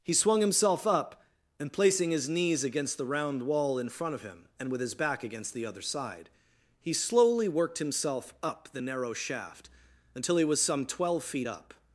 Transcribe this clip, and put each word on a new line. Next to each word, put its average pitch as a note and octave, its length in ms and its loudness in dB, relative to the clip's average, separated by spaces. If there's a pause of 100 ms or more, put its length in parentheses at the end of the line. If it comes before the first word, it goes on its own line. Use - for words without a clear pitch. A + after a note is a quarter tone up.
He F3 100 -2
swung G#3+ 280 4
himself G3+ 460 2
up, F3 360 0 (360)
and D3 140 -6
placing F#3+ 360 4
his D3+ 180 2
knees E3 360 2
against C#3 340 -2
the C#3 80 -4
round C#3+ 380 -2
wall C#3+ 340 2
in A#2+ 120 -4
front D#3+ 260 -4
of G#2 80 -10
him, F2+ 240 -14 (120)
and C3 120 -4
with B2+ 100 -2
his A#2 140 -4
back C#3+ 280 -2
against A2 300 -8
the A2+ 140 -4
other F#2+ 160 -10
side, G2+ 480 -8 (500)
he E3 140 -4
slowly A#3 560 4
worked E3 280 0
himself C#3 540 -4 (100)
up - 300 -6
the C3+ 80 -8
narrow B2+ 340 -4
shaft G#2+ 560 -8 (460)
until E3+ 220 0
he D#3+ 80 4
was D3+ 180 2
some C#3 240 0
twelve F3 380 -2
feet B2+ 240 -4
up. G2 260 -10 (220)